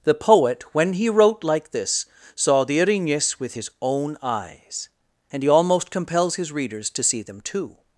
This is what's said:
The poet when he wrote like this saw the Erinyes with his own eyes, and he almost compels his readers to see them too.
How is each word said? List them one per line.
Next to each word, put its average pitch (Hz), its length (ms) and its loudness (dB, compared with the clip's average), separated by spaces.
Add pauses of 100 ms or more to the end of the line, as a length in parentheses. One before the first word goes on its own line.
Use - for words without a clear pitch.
The 151 120 2
poet 151 580 4
when 170 200 0
he 214 160 -2
wrote 214 340 4
like 156 280 -2
this - 360 -4 (280)
saw 139 280 2
the 143 160 0
Erinyes 175 600 -2
with 123 140 -8
his - 180 -10 (140)
own 143 400 -4
eyes, 104 680 -8 (440)
and 139 100 -4
he 139 60 2
almost 175 420 4
compels 175 460 -2
his 160 160 -8
readers 107 380 -6
to 131 120 -6
see 117 180 -2
them 101 200 -16
too. - 380 -8 (180)